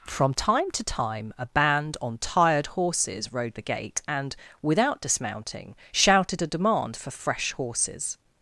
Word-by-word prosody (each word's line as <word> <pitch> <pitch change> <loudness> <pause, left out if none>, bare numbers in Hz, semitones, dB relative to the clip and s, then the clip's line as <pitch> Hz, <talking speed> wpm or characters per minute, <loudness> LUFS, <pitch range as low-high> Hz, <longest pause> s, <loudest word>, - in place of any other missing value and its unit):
From 135 -1 +1
time 330 - +2
to 250 - -2
time 110 - -4
a 125 - -7
band 145 +3 +2
on 120 -2 -6
tired 160 +2 +3
horses 165 - -1
rode 120 -3 -5
the 110 - -11
gate - - -4
and, 140 -2 -4 0.3
without 220 - +2
dismounting, - - -3 0.2
shouted 190 -2 +6
a 170 - 0
demand 170 - 0
for - - -10
fresh - - -2
horses. - - -2
150 Hz, 150 wpm, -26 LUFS, 125-185 Hz, 0.3 s, shouted